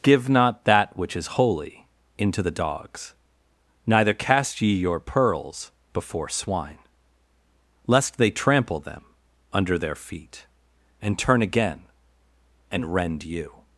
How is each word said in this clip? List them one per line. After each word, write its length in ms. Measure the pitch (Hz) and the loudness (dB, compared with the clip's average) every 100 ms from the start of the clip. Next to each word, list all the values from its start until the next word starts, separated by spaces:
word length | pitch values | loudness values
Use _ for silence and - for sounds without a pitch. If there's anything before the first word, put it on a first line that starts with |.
Give 260 | 135 139 123 | 6 4 4
not 380 | 131 123 113 | 4 4 2
that 320 | - 104 101 - | 4 4 2 -6
which 180 | 87 | -6
is 120 | 87 82 | -6 -4
holy 600 | - 123 82 73 - _ _ _ - | 0 2 0 -6 -16 _ _ _ -2
into 240 | 104 90 | -2 0
the 120 | 90 | -4
dogs, 640 | 78 80 73 - - - _ _ _ _ _ _ _ | -4 -6 -6 -12 -18 -20 _ _ _ _ _ _ _
neither 280 | - 110 107 | 2 4 4
cast 480 | 101 - 135 139 - | 0 2 2 2 0
ye 140 | 107 | 0
your 260 | 98 90 82 | 2 0 -4
pearls 720 | - 135 123 80 67 - - _ _ | -2 0 2 0 -8 -14 -18 _ _
before 360 | 90 - 85 76 | -8 -6 -8 -6
swine, 500 | - - 92 78 76 _ _ _ _ _ _ _ _ _ _ - | -8 -6 -6 -6 -16 _ _ _ _ _ _ _ _ _ _ 2
lest 300 | 127 - - | 2 2 0
they 140 | 113 | 0
trample 480 | - - 139 120 80 | 2 2 2 0 -6
them 360 | 76 76 _ _ _ _ _ | -8 -18 _ _ _ _ _
under 260 | 101 92 87 | -2 0 0
their 200 | 80 73 | -2 -8
feet, 500 | - 82 71 - _ _ _ _ _ _ | -12 -14 -16 -20 _ _ _ _ _ _
and 180 | 107 101 | -4 -2
turn 240 | - 123 | 2 2
again 420 | 104 117 104 71 - _ _ _ _ _ _ _ _ | 4 2 0 -4 -18 _ _ _ _ _ _ _ _
and 220 | 95 82 | -6 -2
rend 320 | 90 87 80 | -2 -2 -6
you. 380 | 80 82 73 - _ | -8 -8 -10 -16 _